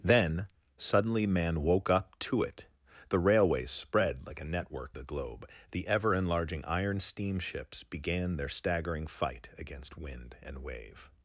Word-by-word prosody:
Then 100 -5 +5 0.3
suddenly 105 +1 +4
man 85 -4 +1
woke 90 +5 +2
up 95 +1 +2
to - - +2
it, - - -8 0.4
the 95 - +3
railways 95 - +4
spread 65 - +1
like - - -12
a - - -10
network 85 +3 -6
the - - -13
globe, - - -8 0.2
the 90 +1 -5
ever 105 -1 +3
enlarging 85 -4 -1
iron 95 +6 -1
steamships 95 -1 -3
began 90 0 -3
their 70 -1 -4
staggering 85 -1 -1
fight 80 - -5
against 75 +4 -5
wind 65 -7 -13
and 70 -1 -13
wave. - - -13
85 Hz, 150 wpm, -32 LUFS, 80-95 Hz, 0.4 s, Then